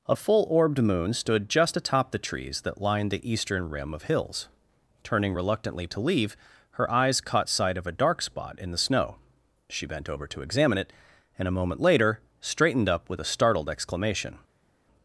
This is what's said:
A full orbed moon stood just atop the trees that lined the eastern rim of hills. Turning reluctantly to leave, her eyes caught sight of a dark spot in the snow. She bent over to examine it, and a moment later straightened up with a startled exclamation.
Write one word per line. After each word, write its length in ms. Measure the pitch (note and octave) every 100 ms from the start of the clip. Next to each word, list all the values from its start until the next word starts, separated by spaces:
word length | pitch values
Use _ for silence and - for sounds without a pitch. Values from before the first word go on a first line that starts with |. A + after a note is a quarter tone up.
| -
A 80 |
full 320 | A#2 - G#3+ -
orbed 320 | D#3+ D#3+ C#3
moon 320 | A2 F2 E2+
stood 360 | A#2+ - A2 G#2
just 280 | D#3 E3 F3
atop 360 | - C3+ B2+
the 60 | G#2+
trees 440 | - C2 C2 C#2+
that 200 | - -
lined 300 | G2+ G#2 G2+
the 200 | F#2+ A#2
eastern 360 | A2 - G2 E2+
rim 260 | D2 C#2+
of 100 | D2+
hills. 440 | - D3+ - - - _ _ _ _ _
Turning 300 | - A2 G2+
reluctantly 560 | F2 F#2 G#2+ A2+ C#2 E2+
to 120 | -
leave, 360 | B2+ A#2+ G#2 - - - _
her 180 | - B2
eyes 300 | A#2+ C3 C3
caught 300 | - A2+ -
sight 280 | - F#2+ F2+
of 100 | F2+
a 40 |
dark 300 | E2+ D3 E3+
spot 360 | - - - -
in 100 | F2+
the 80 | F2
snow. 380 | - C3 C2+ - _ _ _ _ _
She 200 | - D2
bent 200 | D2+ D2
over 200 | C#2+ D2
to 140 | -
examine 360 | C#2+ G#2+ D3 F#2+
it, 140 | - - - _ _ -
and 100 | F#2
a 100 | F#2
moment 240 | F2+ D#2+
later 380 | F3 D3+ A2 G#2+ _ _
straightened 480 | - - D#3+ B2 G2
up 220 | E2+ -
with 100 | F#2
a 60 | D#2
startled 420 | - A#2 F#2 D2
exclamation. 720 | D2+ - F2 G#2+ F#2+ - - _ _ _ _ _ _